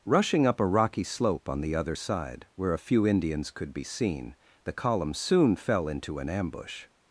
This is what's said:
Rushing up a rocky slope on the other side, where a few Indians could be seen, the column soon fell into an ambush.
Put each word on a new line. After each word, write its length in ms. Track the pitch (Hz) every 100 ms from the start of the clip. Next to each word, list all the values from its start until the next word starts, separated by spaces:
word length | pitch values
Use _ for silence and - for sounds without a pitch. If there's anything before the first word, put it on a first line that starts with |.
Rushing 420 | - 160 208 170 131
up 120 | -
a 60 |
rocky 380 | 98 101 110 -
slope 440 | 92 - 117 85 -
on 140 | 69
the 140 | 78
other 200 | 80 80
side, 540 | 76 - 95 69 62 - -
where 160 | 92
a 80 | 82
few 260 | - 120 104
Indians 460 | 101 80 76 73
could 220 | - 76
be 100 | 69
seen, 540 | 65 - 110 73 60 - _ _
the 80 | -
column 420 | - 127 107 78
soon 420 | 73 - 185 139 90
fell 320 | - 104 78
into 300 | 73 - 71
an 100 | 69
ambush. 560 | 95 85 62 - - - _ _